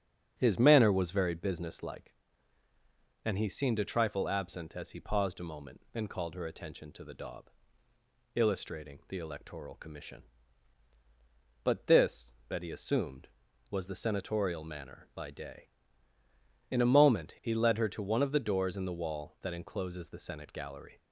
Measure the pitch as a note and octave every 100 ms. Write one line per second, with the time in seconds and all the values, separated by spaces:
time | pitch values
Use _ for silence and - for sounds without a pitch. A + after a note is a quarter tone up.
0 | _ _ _ _ B2 F#2+ C3 D3 A2 F#2+
1 | F2 F#2+ F2+ E2+ G2 E2+ F2 - D2+ -
2 | - _ _ _ _ _ _ _ _ _
3 | _ _ A2+ G2 G#2+ - C3+ G#2+ G2 A#2+
4 | A2 G2 E2+ G2 F#2 F2+ E2 F2+ F2 E2+
5 | - G#2 G2 - E2+ D2+ C#2 C2 _ A#2
6 | G#2+ - E2+ F2+ E2 - E2 D2+ D2+ -
7 | D2 C#2+ C2+ A#1 - _ _ _ _ _
8 | _ _ _ - A2 F#2+ - E2 D2 C#2+
9 | _ F#2+ D#2+ C#2+ - E2 C#2+ - D#2 D2
10 | - A#1 - _ _ _ _ _ _ _
11 | _ _ _ _ _ _ - B2 - D#3+
12 | G2+ - - - - F2+ E2+ D#2 - C#3
13 | D#2+ C2+ - _ _ _ - G2 F2+ F#2+
14 | A2+ G2+ - G#2+ G2 E2 D#2+ D2 C2+ G1+
15 | - - D2 D2 D2+ - - _ _ _
16 | _ _ _ _ _ _ _ B2 B2 C#3
17 | D3 G2+ D#2 - - A2+ A#2 A2 A2 -
18 | G2 A2+ C#3 C#3+ A2 F#2+ F#2 F#2+ F#2+ E2+
19 | E2 D2+ D2+ _ F#2 E2+ E2+ G#2 F#2 F2+
20 | E2+ F2 - D2+ D2 - C#2 C#2+ C#2+ -
21 | _